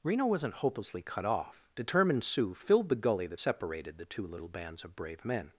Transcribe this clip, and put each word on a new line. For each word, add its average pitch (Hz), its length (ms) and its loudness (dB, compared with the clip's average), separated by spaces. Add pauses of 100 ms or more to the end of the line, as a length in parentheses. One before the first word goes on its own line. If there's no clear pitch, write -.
Reno 233 220 2
wasn't 151 300 0
hopelessly 110 480 -2
cut - 220 -4
off. 101 380 -2 (120)
Determined 151 480 4
Sioux 104 320 0
filled 208 340 4
the 131 60 4
gully 107 320 2
that 85 160 -6
separated 80 600 -4
the 82 80 -12
two 98 220 -6
little 85 220 -10
bands 85 340 -10
of - 140 -16
brave 80 280 -8
men. 110 340 -4